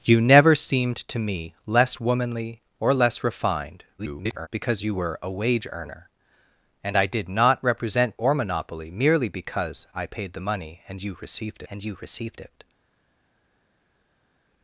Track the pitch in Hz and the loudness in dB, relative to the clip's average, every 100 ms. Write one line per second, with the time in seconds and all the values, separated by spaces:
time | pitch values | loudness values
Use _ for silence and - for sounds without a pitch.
0 | - 117 117 139 156 151 - 131 123 120 | 6 4 10 10 10 4 2 0 0 -4
1 | - 117 107 92 80 _ - 113 127 - | -6 -4 -2 -4 -6 _ 0 4 4 2
2 | 120 123 123 117 113 117 _ _ 113 135 | 0 0 -2 -4 -8 -12 _ _ 0 4
3 | 120 - 120 - 107 78 76 87 - - | 2 2 -4 0 -2 -2 -6 -14 -20 -12
4 | 98 71 98 - 82 107 - 104 107 95 | -10 -6 -6 -8 -8 -6 -2 -2 -2 -2
5 | 87 80 92 95 113 120 - 85 82 - | -4 -4 -6 -2 0 0 -2 -10 -12 -14
6 | - _ _ _ _ _ _ _ 101 101 | -20 _ _ _ _ _ _ _ 0 2
7 | 98 113 92 98 123 131 127 117 113 123 | 2 -2 -2 2 4 4 0 0 0 0
8 | 123 - 120 151 104 85 - 80 80 92 | 0 0 0 0 0 -4 -4 -10 -10 0
9 | 143 160 113 92 - 104 85 73 - 92 | 2 2 0 -4 -6 -4 -4 -6 -10 -8
10 | 87 - 95 90 95 104 80 82 - 95 | -8 -8 -8 -6 -4 -4 -6 -14 -12 -8
11 | 101 87 - - 107 - - 101 107 95 | -8 -8 -2 -2 -2 -8 -12 -8 -8 -8
12 | 90 - 113 - - _ - _ _ _ | -6 -4 -6 -10 -18 _ -20 _ _ _
13 | _ _ _ _ _ _ _ _ _ _ | _ _ _ _ _ _ _ _ _ _
14 | _ _ _ _ _ _ | _ _ _ _ _ _